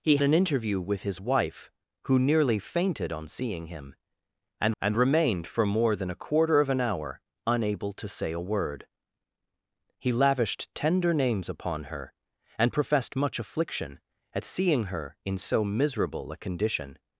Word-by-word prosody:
He 150 Hz, -2 st, +5 dB
an 140 Hz, +1 st, +4 dB
interview 130 Hz, -, +2 dB
with 100 Hz, +2 st, -3 dB
his 100 Hz, -2 st, -2 dB
wife, 130 Hz, +7 st, -1 dB, 0.3 s
who 130 Hz, -1 st, +3 dB
nearly 135 Hz, -3 st, +3 dB
fainted 170 Hz, -, -2 dB
on 80 Hz, 0 st, -8 dB
seeing 90 Hz, -5 st, -3 dB
him, 75 Hz, -5 st, -12 dB, 0.6 s
and 110 Hz, +1 st, +1 dB
and 105 Hz, +2 st, 0 dB
remained 125 Hz, -, +2 dB
for 115 Hz, -2 st, 0 dB
more 110 Hz, +1 st, +2 dB
than 95 Hz, -3 st, -4 dB
a -, -, -12 dB
quarter 160 Hz, 0 st, +3 dB
of 145 Hz, -2 st, +1 dB
an 130 Hz, -1 st, +1 dB
hour 85 Hz, -, -3 dB, 0.3 s
unable 105 Hz, -4 st, -1 dB
to 105 Hz, -, -7 dB
say 100 Hz, -5 st, 0 dB
a 85 Hz, -, -4 dB
word. 90 Hz, -6 st, -4 dB, 1.1 s
He 125 Hz, -, 0 dB
lavished 125 Hz, -3 st, +1 dB
tender 170 Hz, +2 st, +1 dB
names 120 Hz, -, 0 dB
upon 80 Hz, -4 st, -5 dB
her, -, -, -9 dB, 0.5 s
and 120 Hz, +2 st, +3 dB
professed 145 Hz, -3 st, +1 dB
much 135 Hz, -4 st, 0 dB
affliction 115 Hz, -, -4 dB, 0.3 s
at -, -, -3 dB
seeing 170 Hz, -, +5 dB
her 85 Hz, -7 st, -7 dB
in 95 Hz, -1 st, -3 dB
so 100 Hz, +3 st, +5 dB
miserable 130 Hz, +8 st, -1 dB
a -, -, -10 dB
condition. 90 Hz, -7 st, -3 dB
115 Hz, 160 wpm, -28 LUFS, 95-140 Hz, 1.1 s, He